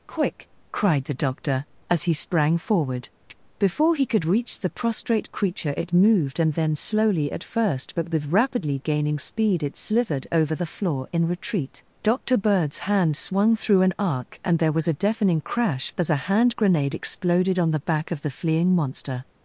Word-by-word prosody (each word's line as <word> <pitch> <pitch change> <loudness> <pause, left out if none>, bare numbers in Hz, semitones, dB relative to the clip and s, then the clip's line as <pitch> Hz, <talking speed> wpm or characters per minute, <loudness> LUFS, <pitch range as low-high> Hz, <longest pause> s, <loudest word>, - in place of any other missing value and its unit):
Quick!" - - -4 0.2
cried 155 -10 +1
the 145 - -4
doctor 135 0 -2 0.2
as 175 -3 +2
he 170 - +1
sprang 160 +1 +2
forward. 150 - -2 0.5
Before 300 - +2
he 275 -3 +1
could 220 -9 0
reach 215 +9 0
the 185 - -2
prostrate 230 -1 -1
creature 175 -7 -2
it 175 +1 -5
moved 180 -7 +3
and 160 -2 +1
then, 155 -1 0
slowly 200 -4 +2
at - - -6
first, 200 - -1
but 165 0 -3
with 155 -2 -2
rapidly 200 - +1
gaining 150 0 -1
speed, 200 +1 +1
it 145 -1 -4
slithered 215 - +2
over 160 -2 +1
the 175 +2 -3
floor 155 -6 -4
in 170 -1 +1
retreat. 175 -3 -4 0.2
Doctor 250 +3 +1
Bird's 195 -8 +1
hand 185 -7 +1
swung 205 +7 +2
through 200 -3 +2
an 185 -1 +2
arc, 145 - -3
and 170 -2 +2
there 160 -2 +1
was 160 -1 +2
a 165 - +1
deafening 200 -1 +1
crash 155 - -2
as 175 -2 +1
a 140 -4 0
hand 230 +5 +3
grenade 165 -10 +1
exploded 185 0 +1
on 170 -2 +2
the 155 -1 -1
back 155 +1 -2
of 160 -5 -5
the 150 - -2
fleeing 165 +5 +1
monster. 135 -5 -2
170 Hz, 180 wpm, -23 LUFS, 150-205 Hz, 0.5 s, moved